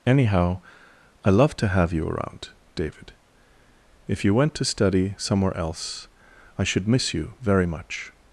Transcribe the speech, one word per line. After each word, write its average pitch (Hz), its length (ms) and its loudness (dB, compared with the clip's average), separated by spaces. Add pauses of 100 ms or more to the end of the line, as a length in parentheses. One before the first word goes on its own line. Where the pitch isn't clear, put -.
Anyhow, 101 560 2 (600)
I 107 60 2
love 113 280 4
to 113 100 -2
have 92 260 2
you 82 140 -2
around, - 420 -8 (240)
David. - 400 -8 (960)
If - 180 -4
you 98 80 4
went 139 220 2
to 131 100 -4
study 95 520 0
somewhere 98 380 0
else - 520 -8 (500)
I 101 80 -2
should 95 240 -2
miss 127 240 0
you 80 280 -6
very 98 260 2
much." - 460 -10 (200)